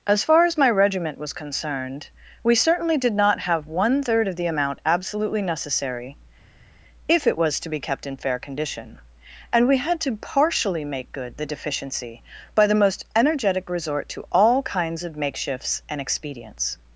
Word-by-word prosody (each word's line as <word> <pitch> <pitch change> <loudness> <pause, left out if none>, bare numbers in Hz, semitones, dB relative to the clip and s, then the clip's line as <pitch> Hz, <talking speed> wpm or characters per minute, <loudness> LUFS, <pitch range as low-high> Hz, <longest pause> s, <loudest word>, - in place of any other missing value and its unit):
As 205 0 +4
far 320 +2 +7
as 340 -1 -1
my 280 -3 +6
regiment 195 - +2
was 150 -1 -5
concerned, 140 -2 -6 0.3
we 235 0 +4
certainly 325 +5 +3
did 250 -4 +1
not 205 0 +3
have 165 -3 -1
one 215 - +1
third 225 -5 +1
of 180 - -7
the 175 - -2
amount 145 -4 -1
absolutely 210 +5 0
necessary, 140 -6 -3 0.9
if 325 -5 +4
it - - +4
was 160 -3 +1
to 165 - -8
be 155 -2 -4
kept 135 +2 -5
in 135 -1 -6
fair 130 -1 -2
condition, 140 - -7 0.5
and 235 +1 +5
we 270 -1 +4
had 330 +5 -1
to 270 -6 -1
partially 215 - +1
make 135 -3 -6
good 125 -3 -9
the 150 0 -5
deficiency 135 -5 -5 0.3
by 210 -1 +6
the 210 0 +3
most 200 -2 +2
energetic 225 - +2
resort 155 -5 -3
to - - -8
all 230 +8 +5
kinds 165 -5 -3
of 165 -3 -8
makeshifts 140 -2 -3
and 150 -2 -4
expedients. 130 - -4
175 Hz, 175 wpm, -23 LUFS, 145-225 Hz, 0.9 s, far